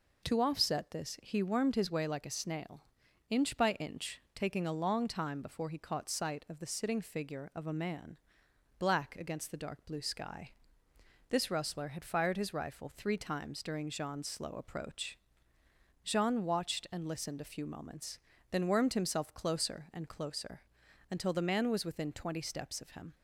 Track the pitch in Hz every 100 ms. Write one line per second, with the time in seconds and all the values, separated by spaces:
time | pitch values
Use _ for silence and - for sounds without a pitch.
0 | _ _ - 233 254 285 - 147 - 160
1 | 156 - - 208 185 226 269 233 185 165
2 | 156 147 - - 180 156 - 135 _ _
3 | _ _ _ 233 277 - 226 196 151 -
4 | - - _ - 196 190 170 156 175 220
5 | 240 - 156 143 131 - 160 156 - 151
6 | - - 160 147 - 156 170 - 214 226
7 | - 160 147 139 143 - 160 156 175 147
8 | - 160 _ _ _ _ _ _ 185 175
9 | 139 - 165 156 - 151 151 143 - 151
10 | - - - - 170 - - _ _ -
11 | - - _ 247 - 165 151 - 147 151
12 | - 170 170 185 202 156 - - 143 -
13 | 208 208 - 147 - 147 - 156 151 -
14 | 143 143 143 - - - - - - -
15 | - - _ _ _ _ _ _ _ _
16 | - 220 220 240 170 170 180 - - 180
17 | 160 160 - 143 151 - 147 - - -
18 | - - _ - _ 185 180 208 254 220
19 | 175 160 151 - 170 160 - - 151 -
20 | 156 - 151 - - - _ _ - -
21 | - 180 190 175 175 196 240 214 170 -
22 | 151 - 170 160 - - 160 - - 170
23 | 170 -